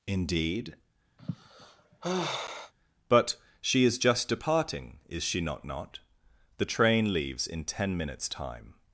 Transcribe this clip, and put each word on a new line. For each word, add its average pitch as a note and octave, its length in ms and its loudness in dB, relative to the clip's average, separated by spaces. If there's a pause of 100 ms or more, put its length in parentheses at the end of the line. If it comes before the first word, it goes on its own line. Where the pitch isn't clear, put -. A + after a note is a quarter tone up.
"Indeed? F2+ 680 -2 (2250)
But - 280 6 (240)
she C3 220 2
is A#2 160 4
just A#2+ 300 2
departing, A2+ 800 -2
is E2 180 -8
she F2+ 160 -2
not D#2 240 -4
not? C#2 340 -10 (600)
The G#2 60 0
train A2+ 480 4
leaves C#2 360 -2
in D#2+ 160 -6
ten G2 320 -2
minutes' D2 320 -6
time." A#1+ 460 -10 (180)